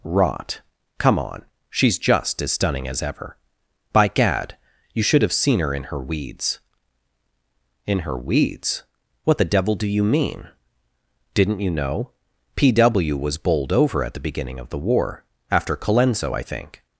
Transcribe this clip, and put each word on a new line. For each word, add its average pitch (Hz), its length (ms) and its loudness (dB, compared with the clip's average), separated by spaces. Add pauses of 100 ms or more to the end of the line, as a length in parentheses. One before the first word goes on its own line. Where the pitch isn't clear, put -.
"Rot 82 580 0 (360)
come 123 200 4
on! 50 280 -8 (240)
She's 120 280 0
just - 460 0
as 69 100 -4
stunning 69 360 -2
as 65 140 -6
ever. - 360 -8 (540)
By 107 160 4
Gad, 87 480 0 (380)
you 113 80 -2
should 139 200 4
have 95 100 2
seen 120 280 2
her 71 140 0
in 69 100 -6
her 71 160 -6
weeds!" 69 600 -6 (1300)
"In 98 140 0
her 71 180 -4
weeds! 92 680 -2 (400)
What 156 140 2
the 95 80 2
devil 98 300 2
do 104 120 -4
you 104 160 2
mean?" 104 460 -2 (840)
"Didn't 98 260 2
you 98 100 0
know? 78 400 -2 (460)
P. 135 160 6
W. 104 440 4
was 73 220 -4
bowled 76 340 0
over 95 320 2
at 58 120 -6
the - 60 -8
beginning 67 380 -6
of 62 120 -12
the - 80 -6
war 85 460 -2 (280)
after 85 240 0
Colenso, 110 580 0
I 55 100 -4
think." - 400 -12 (180)